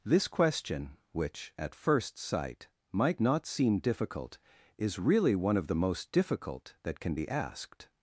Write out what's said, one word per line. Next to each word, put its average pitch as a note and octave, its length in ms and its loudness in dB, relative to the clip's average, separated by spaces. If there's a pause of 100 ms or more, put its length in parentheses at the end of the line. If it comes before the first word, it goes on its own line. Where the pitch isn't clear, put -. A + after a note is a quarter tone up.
This C#3+ 240 4
question, D2 680 -2 (140)
which - 480 -4
at D2+ 160 -6
first - 420 0
sight C2+ 520 -6 (240)
might B2+ 260 2
not C3 260 2
seem A2 340 2
difficult, G#2 600 -4 (380)
is G#2 200 -2
really C#3+ 380 4
one G2 220 2
of E2+ 100 0
the F2 80 0
most F2 380 0
difficult - 720 -2
that E2 160 -6
can E2 160 -2
be D2+ 160 -2
asked. - 600 -8 (140)